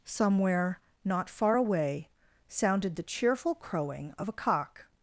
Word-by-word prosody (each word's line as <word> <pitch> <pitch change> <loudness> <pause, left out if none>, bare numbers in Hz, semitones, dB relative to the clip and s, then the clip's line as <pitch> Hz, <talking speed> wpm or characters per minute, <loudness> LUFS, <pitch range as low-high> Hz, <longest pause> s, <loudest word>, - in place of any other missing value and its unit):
Somewhere, 190 -4 +2 0.2
not 185 -2 -1
far 220 +1 +3
away, 160 - +1 0.4
sounded 195 -4 +1
the 170 - -6
cheerful 255 - +1
crowing 150 - -5
of 200 - -6
a - - -4
cock. - - -1
195 Hz, 130 wpm, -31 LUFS, 175-220 Hz, 0.4 s, far